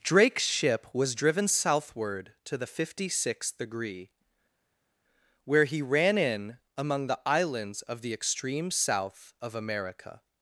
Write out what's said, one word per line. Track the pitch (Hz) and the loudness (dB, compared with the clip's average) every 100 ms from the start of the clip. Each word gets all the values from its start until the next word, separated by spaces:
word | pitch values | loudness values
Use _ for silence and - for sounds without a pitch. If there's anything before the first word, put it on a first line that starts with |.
Drake's | - 175 247 - | 4 6 6 4
ship | - - 143 113 - | -2 2 2 2 -2
was | 123 135 | -2 0
driven | 117 147 156 202 | 2 2 2 2
southward | - 180 151 - 117 107 98 92 _ | 2 2 2 0 -6 -6 -6 -10 _
to | - 135 | -10 -6
the | |
fifty | 123 - 160 - 190 | -6 -4 -6 -4 -4
sixth | - 123 110 - - | -2 -2 -2 -6 -6
degree, | 117 117 113 92 92 _ _ _ _ _ _ _ _ _ _ _ _ _ | -8 -6 -6 -8 -16 _ _ _ _ _ _ _ _ _ _ _ _ _
where | - 151 143 | 2 4 4
he | 151 | 0
ran | 135 143 180 208 | 2 4 4 4
in | 143 107 104 123 _ - | 2 0 -6 -14 _ -6
among | 147 139 135 | -2 -2 -2
the | - | -4
islands | 139 151 175 120 101 101 | 0 0 0 -2 -6 -10
of | - 120 | -10 -8
the | 120 | -6
extreme | 110 - - 131 143 180 | -4 -4 -4 -4 -4 -2
south | - - 104 98 - - _ | -2 0 0 -2 -10 -20 _
of | 120 | -8
America. | 110 110 104 92 - - - _ _ | -6 -4 -4 -6 -10 -18 -20 _ _